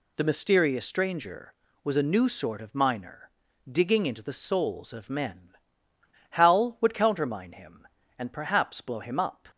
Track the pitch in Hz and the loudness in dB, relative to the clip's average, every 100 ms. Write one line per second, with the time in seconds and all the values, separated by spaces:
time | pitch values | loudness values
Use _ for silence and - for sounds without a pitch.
0 | _ - 151 147 - 190 156 127 - - | _ -2 0 0 2 2 2 0 -2 -2
1 | 190 175 101 82 - _ _ _ 147 139 | -4 -4 -10 -14 -18 _ _ _ -2 0
2 | 143 202 254 - 123 107 110 139 135 110 | 2 2 2 2 0 -6 -10 0 0 0
3 | 87 85 - _ _ _ - 131 175 220 | -10 -20 -20 _ _ _ -4 0 2 2
4 | 170 110 104 - - 190 135 85 85 117 | 0 -4 -6 -2 0 0 0 -4 -12 -14
5 | 113 139 135 90 90 _ _ _ _ _ | -8 -6 -6 -8 -20 _ _ _ _ _
6 | _ _ _ - 170 185 240 226 226 - | _ _ _ 6 6 6 2 0 0 2
7 | 220 180 139 104 92 82 82 - - _ | 0 2 -4 -6 -10 -18 -20 -20 -20 _
8 | _ - 123 - 151 196 - - - 113 | _ -12 -10 -8 0 0 0 -6 -8 -8
9 | 117 139 185 - - | -6 -4 -4 -6 -20